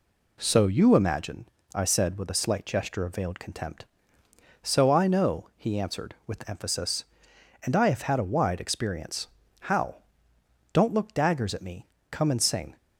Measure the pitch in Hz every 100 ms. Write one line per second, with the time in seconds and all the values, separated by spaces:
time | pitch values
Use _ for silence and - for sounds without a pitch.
0 | _ _ _ _ - 117 101 104 233 185
1 | 95 76 - 67 113 _ _ 101 95 -
2 | 90 98 95 95 - 101 - 98 - -
3 | 87 95 90 87 - - 82 - - _
4 | _ _ _ _ _ _ - - 135 151
5 | 190 185 160 82 - _ 117 104 95 -
6 | - - - 110 - 101 95 - 90 -
7 | - _ _ - - _ - 165 233 127
8 | - 135 92 139 113 90 - - 110 85
9 | - - - _ _ _ - 196 - -
10 | _ _ _ _ _ _ _ - 226 214
11 | 208 - 156 156 104 - 92 90 - _
12 | _ - 156 120 - 95 73 - _